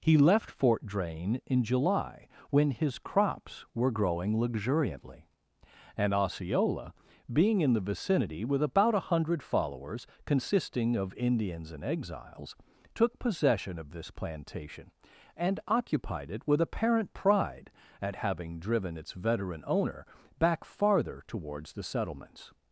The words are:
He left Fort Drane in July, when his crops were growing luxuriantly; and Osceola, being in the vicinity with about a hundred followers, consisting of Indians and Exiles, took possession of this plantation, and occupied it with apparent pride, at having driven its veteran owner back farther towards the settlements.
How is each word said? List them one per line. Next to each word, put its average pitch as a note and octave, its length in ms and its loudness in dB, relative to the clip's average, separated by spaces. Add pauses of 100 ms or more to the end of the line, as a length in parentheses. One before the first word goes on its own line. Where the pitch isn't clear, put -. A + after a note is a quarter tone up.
He D#3+ 160 6
left C#3 320 6
Fort - 340 2
Drane F#2+ 600 -2
in B2+ 180 2
July, B2+ 640 -2 (220)
when D3 220 4
his C#3 260 -2
crops - 680 -2 (100)
were B2 160 2
growing G#2 500 2
luxuriantly; A2+ 920 -2 (680)
and G#2 160 2
Osceola, G2+ 800 0 (380)
being G3 280 4
in C#3 140 4
the A2 80 4
vicinity G2 640 0
with C#3 180 0
about G#3 320 2
a - 160 -2
hundred E3 320 0
followers, D2 640 -4 (180)
consisting B2+ 720 0
of F#2+ 200 -2
Indians G2+ 580 -2
and D2+ 100 -10
Exiles, F#2 720 -8 (400)
took A#3+ 240 0
possession B2+ 580 0
of D#2 140 -10
this E2 180 -10
plantation, D#2+ 840 -10 (440)
and F#3 300 0
occupied F#2+ 640 -2
it G#2+ 160 -6
with D3 160 4
apparent A3+ 500 0
pride, D#3 600 0 (280)
at G2 220 -4
having E2+ 380 -2
driven F#2 360 0
its D#2 180 -12
veteran F#2+ 520 -2
owner C#3+ 400 -2 (320)
back E3 260 2
farther B2 640 0
towards D#2 460 -8
the G2+ 100 -8
settlements. - 680 -6 (200)